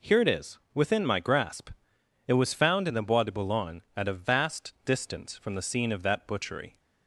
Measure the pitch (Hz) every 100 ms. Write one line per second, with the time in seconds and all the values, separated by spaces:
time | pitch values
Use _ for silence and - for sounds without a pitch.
0 | - 214 208 85 - - _ 143 151 220
1 | 165 98 104 139 104 - - - _ _
2 | _ _ - 127 127 - 156 190 180 113
3 | 107 117 107 101 98 110 87 82 _ -
4 | 101 92 90 127 156 - - _ - 131
5 | - 87 - - - 95 - 123 117 101
6 | 95 104 - 101 - 85 - _ _ _